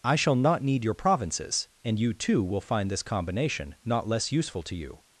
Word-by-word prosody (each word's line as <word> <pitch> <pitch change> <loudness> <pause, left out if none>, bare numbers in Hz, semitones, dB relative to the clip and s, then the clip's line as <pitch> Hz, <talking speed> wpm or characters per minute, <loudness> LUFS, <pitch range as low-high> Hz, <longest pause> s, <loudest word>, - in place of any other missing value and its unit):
I 135 +5 +4
shall 150 -2 +4
not 150 +5 +4
need 135 -3 +1
your 110 -1 0
provinces, 190 - +1 0.2
and 110 -2 -1
you 115 0 +1
too 220 - +2
will 95 +1 -2
find 105 -3 -1
this 100 - -2
combination 90 - -3
not 115 -1 0
less 115 0 0
useful 145 - -1
to 85 +3 -8
you." 80 -3 -11
115 Hz, 210 wpm, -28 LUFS, 95-140 Hz, 0.2 s, I